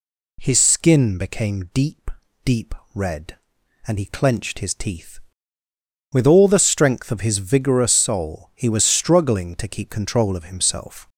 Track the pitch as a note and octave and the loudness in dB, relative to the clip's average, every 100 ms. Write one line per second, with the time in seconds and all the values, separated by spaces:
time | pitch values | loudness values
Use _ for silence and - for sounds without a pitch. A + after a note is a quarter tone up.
0 | _ _ _ - - B2 - - E3 D#3 | _ _ _ -6 -2 2 2 2 4 4
1 | A#2 F2+ F#2+ - G#2+ G2 F2 - C#3+ _ | 4 0 -6 -4 -4 -4 -4 -2 -2 _
2 | - - _ _ - A#2 - - _ G2+ | -10 -10 _ _ -2 -2 -2 -12 _ -6
3 | F#2+ D2+ E2 - _ _ _ _ - G2+ | -6 -6 -12 -20 _ _ _ _ -6 -6
4 | G2 - C#3 A2+ - - F#2+ - A2+ E2+ | -6 -2 0 0 -6 -8 -8 -6 -8 -8
5 | - - - _ _ _ _ _ _ _ | -14 -20 -20 _ _ _ _ _ _ _
6 | _ - C#3 F3+ G3 G3+ - - C#3+ A#2+ | _ 2 6 8 8 4 2 2 2 2
7 | - G#2 A2 G2+ F#2+ C#3 C3+ B2+ A#2+ - | -6 -4 -2 -4 0 0 2 0 2 0
8 | - G2+ D#2 E2 - _ A#2+ G#2+ - - | 0 -4 -6 -10 -20 _ -2 0 0 0
9 | - F3 C#3+ G2+ F2 F2 G#2+ - G2+ G#2 | 4 2 4 -4 -4 -10 -10 -10 -8 -6
10 | G2 B2 G#2 F#2 E2+ F#2 - - - - | -2 -2 -2 -4 -8 -4 -4 -4 -14 -20
11 | - | -20